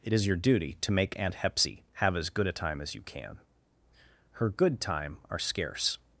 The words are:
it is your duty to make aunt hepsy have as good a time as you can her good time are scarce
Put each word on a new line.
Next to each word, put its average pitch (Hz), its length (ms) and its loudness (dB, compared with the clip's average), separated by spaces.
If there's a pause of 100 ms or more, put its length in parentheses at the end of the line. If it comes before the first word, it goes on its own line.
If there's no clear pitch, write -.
it 110 100 2
is 107 120 4
your 98 100 4
duty 87 460 2
to - 100 -2
make 95 280 2
aunt 95 160 -2
hepsy - 480 -2 (100)
have 95 220 2
as 82 140 -2
good 101 180 0
a 90 40 0
time 78 300 -4
as 73 140 -8
you 52 60 -14
can - 380 -14 (920)
her 113 160 0
good 156 320 2
time 76 380 -4 (100)
are 85 80 -4
scarce - 640 -4 (200)